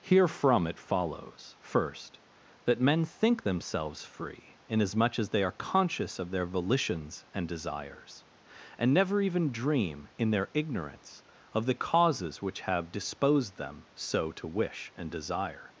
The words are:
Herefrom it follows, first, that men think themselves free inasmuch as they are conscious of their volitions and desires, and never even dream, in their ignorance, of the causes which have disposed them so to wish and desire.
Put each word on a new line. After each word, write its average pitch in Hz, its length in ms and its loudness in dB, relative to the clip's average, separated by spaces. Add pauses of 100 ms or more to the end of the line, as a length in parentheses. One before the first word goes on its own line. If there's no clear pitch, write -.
Herefrom 143 640 6
it 82 120 -6
follows, - 800 -4
first, - 600 -4 (460)
that 120 160 2
men 156 240 4
think 226 380 0
themselves 82 600 -2
free - 540 -14 (100)
inasmuch 110 520 2
as 104 100 -2
they 101 140 2
are 92 80 2
conscious - 680 -2
of 90 140 -6
their 92 140 0
volitions 90 880 -2
and 95 140 -2
desires, 76 760 -8 (540)
and 127 160 2
never 196 280 2
even 175 300 2
dream, 113 560 0 (100)
in 113 140 2
their 98 220 2
ignorance, 123 720 -6 (280)
of 113 120 0
the 123 100 2
causes 151 680 2
which 98 200 -4
have 87 300 -2
disposed 127 680 0
them 73 360 -10
so 82 380 -2
to - 160 -10
wish 92 480 -4
and 82 160 -6
desire. 85 560 -4 (140)